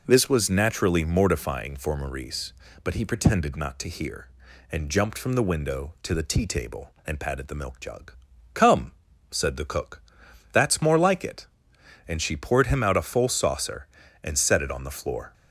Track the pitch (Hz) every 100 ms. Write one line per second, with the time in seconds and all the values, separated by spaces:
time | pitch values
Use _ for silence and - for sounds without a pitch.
0 | - 127 - 131 95 95 110 - 101 85
1 | 80 87 98 80 - 65 60 67 - 71
2 | 69 65 62 - - - - - - 82
3 | 104 113 - 101 73 69 71 - 82 -
4 | 76 - - - - - - 82 73 92
5 | 107 - 127 127 98 80 71 67 71 -
6 | - 80 78 - 226 73 57 53 - _
7 | - 73 78 67 69 73 65 - - 52
8 | - - - - - - 233 196 - _
9 | _ _ _ - 73 65 73 - - -
10 | - - - - _ 113 143 - 156 160
11 | 180 185 107 - - _ _ _ - -
12 | - 80 - 73 - 123 127 139 107 92
13 | - 123 123 - 76 65 - - - -
14 | - _ - 78 - 92 69 65 65 -
15 | 69 60 - _ _